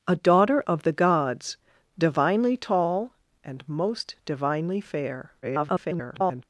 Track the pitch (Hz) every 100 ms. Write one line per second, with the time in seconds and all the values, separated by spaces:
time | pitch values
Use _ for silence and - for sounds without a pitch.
0 | - 180 180 180 208 285 - 165 160 147
1 | 175 170 135 123 - - _ _ _ -
2 | 165 147 143 208 247 247 - 185 170 180
3 | 240 _ _ _ - 135 131 151 196 233
4 | - - - 139 143 151 170 196 - 156
5 | 135 131 - _ 120 139 147 185 - 170
6 | 123 135 185 127